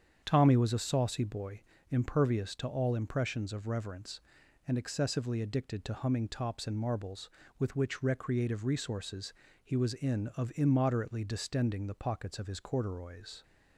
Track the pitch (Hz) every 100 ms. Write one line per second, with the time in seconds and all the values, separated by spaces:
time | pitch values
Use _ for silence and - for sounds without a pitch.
0 | _ _ - 151 143 123 117 117 - 139
1 | 123 - 110 104 98 104 _ _ _ 131
2 | 123 151 135 113 95 - 127 139 127 117
3 | 110 135 123 120 101 104 107 117 101 92
4 | 104 - _ - _ _ - 123 - -
5 | 139 - 120 117 107 127 - 107 - 107
6 | 127 123 110 - 120 - - 107 117 117
7 | 98 98 - - - _ 131 139 131 -
8 | 131 131 - 123 120 110 117 143 - 104
9 | - 95 98 - - _ _ 127 123 123
10 | 139 113 110 - 123 151 143 131 131 123
11 | 110 117 104 110 - 135 120 101 101 98
12 | 123 113 95 - 101 95 - 135 107 90
13 | 87 87 104 - _ _ _